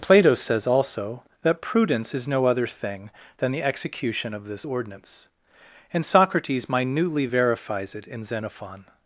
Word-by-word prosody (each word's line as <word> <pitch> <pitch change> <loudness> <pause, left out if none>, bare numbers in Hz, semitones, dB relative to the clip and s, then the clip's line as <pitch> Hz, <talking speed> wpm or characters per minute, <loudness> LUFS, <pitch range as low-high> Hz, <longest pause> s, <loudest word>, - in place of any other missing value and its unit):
Plato 190 -4 +8
says 110 -3 +1
also, 125 -3 +1 0.2
that 165 0 +2
prudence 150 - +1
is 130 -1 -2
no 135 -2 +1
other 125 -1 +2
thing 100 -1 -9 0.3
than 130 - -1
the 145 +5 -4
execution 120 -4 -2
of 105 0 -10
this 105 -1 -7
ordinance; 120 -8 -6 0.7
and 170 -2 0
Socrates 170 -9 +4
minutely 135 +3 0
verifies 115 -6 -1
it 105 -1 -12
in 115 -2 -11
Xenophon. 105 -3 -8
125 Hz, 145 wpm, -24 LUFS, 105-140 Hz, 0.7 s, Plato